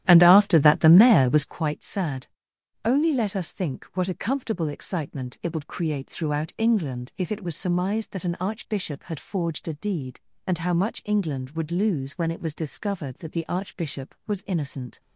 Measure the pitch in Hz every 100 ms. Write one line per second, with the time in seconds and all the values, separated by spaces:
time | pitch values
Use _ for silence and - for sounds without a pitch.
0 | - 170 175 196 - 160 147 151 160 175
1 | 247 180 127 151 - - 156 - - 208
2 | 165 131 - _ _ _ _ _ - 277
3 | 320 269 208 196 175 - 170 131 - -
4 | 180 - - 269 - 185 156 143 - 175
5 | 151 135 127 - 180 160 - - 165 143
6 | 135 - 156 147 156 - 226 220 147 123
7 | 123 - 180 208 170 - 180 175 185 220
8 | 214 185 180 170 190 214 - 202 - 139
9 | - 160 - 190 170 156 - 147 208 180
10 | 131 - _ _ - 175 170 170 185 -
11 | - 208 165 135 131 156 156 175 214 156
12 | 135 - 165 165 160 - 156 - 202 196
13 | 139 - 160 165 165 175 202 - 160 -
14 | 131 _ - 196 - 175 143 135 123 -
15 | _